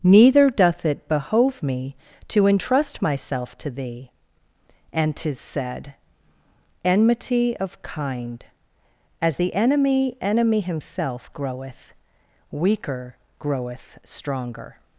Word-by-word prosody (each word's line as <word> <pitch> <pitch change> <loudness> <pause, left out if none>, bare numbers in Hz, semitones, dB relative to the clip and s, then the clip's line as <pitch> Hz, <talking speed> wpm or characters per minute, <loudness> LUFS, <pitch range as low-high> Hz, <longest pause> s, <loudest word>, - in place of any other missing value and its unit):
Neither 250 +9 +9
doth 175 -7 +3
it 150 -3 -2
behove 220 - +1
me 135 -1 -4 0.3
to 205 -2 +4
entrust 260 +9 +2
myself 135 -4 -3
to 145 - -5
thee; 125 -1 -9 0.8
and 155 -2 0
'tis 150 -6 -3
said, 135 +1 -6 0.9
'Enmity 235 +5 +3
of 190 -1 -6
kind, 125 -5 -6 0.8
as 165 -3 +1
the 180 +5 -1
enemy 265 +2 +2
enemy 220 +2 +2
himself 155 -9 -4
groweth 135 -2 -8 0.6
weaker 145 - -2 0.2
groweth 130 -4 -5
stronger.' 130 -4 -7
160 Hz, 100 wpm, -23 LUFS, 135-220 Hz, 0.9 s, Neither